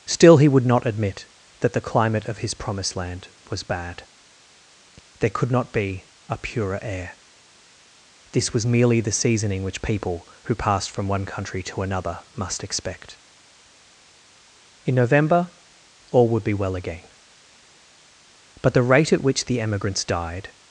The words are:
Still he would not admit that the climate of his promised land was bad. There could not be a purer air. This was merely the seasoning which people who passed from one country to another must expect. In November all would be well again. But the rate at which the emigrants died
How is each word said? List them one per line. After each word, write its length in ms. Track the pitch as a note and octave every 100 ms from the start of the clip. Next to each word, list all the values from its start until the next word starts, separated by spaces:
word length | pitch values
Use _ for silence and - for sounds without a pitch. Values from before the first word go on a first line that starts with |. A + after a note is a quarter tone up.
Still 320 | - - E3+ D#3
he 100 | D3
would 180 | C3+
not 220 | B2 A#2+ B2+
admit 400 | G#2+ G2+ - - _ _ -
that 140 | -
the 80 | A#2+
climate 460 | - C3 A2 A2 -
of 120 | G#2+
his 140 | G#2+
promised 420 | - - G2 F#2
land 340 | F#2+ F2+ F2+ - - -
was 140 | G2
bad. 400 | - F2+ F2 F2+ - _ _ _ _ _ _ _ _ - _ -
There 100 | A2+
could 220 | - B2
not 200 | B2 A#2+
be 340 | A#2 G2 F#2 - _ -
a 100 | -
purer 420 | - - G2 G2
air. 360 | A#2+ F#2 F2+ - _ _ _ _ _ _ _ _ _ _ -
This 220 | - -
was 120 | A#2
merely 360 | A2+ A#2+ B2 A#2
the 100 | A2
seasoning 520 | - A#2+ A2 G#2+ F#2+
which 180 | F#2+ -
people 460 | - G#2+ G2 E2+ - -
who 120 | -
passed 340 | A2+ A2 G2 -
from 180 | - G2
one 180 | G2
country 360 | G2 - G2 F#2+
to 180 | - -
another 400 | F#2+ F#2+ F2 E2+ -
must 280 | - F2+ -
expect. 540 | G2+ - F#2+ F2+ - - _ _ _ _ _ _ _ _ _ _ _ _ _ _ _ _
In 100 | -
November 560 | B2+ B2 C#3+ D#3 F3 F3 - _ _ _ _ _
all 180 | C3 A#2
would 140 | A2+
be 100 | G#2+
well 220 | G#2 F#2+
again. 320 | F#2 F2 E2 - - _ _ _ - _ _ _ _ _ _ _ _ _ -
But 120 | B2+
the 100 | C3
rate 300 | B2 C3 D#3+
at 100 | -
which 220 | C3+ C3+
the 160 | - A#2+
emigrants 420 | A2 G2+ G2+ F#2+
died 480 | - F2+ E2+ F2+ - _ _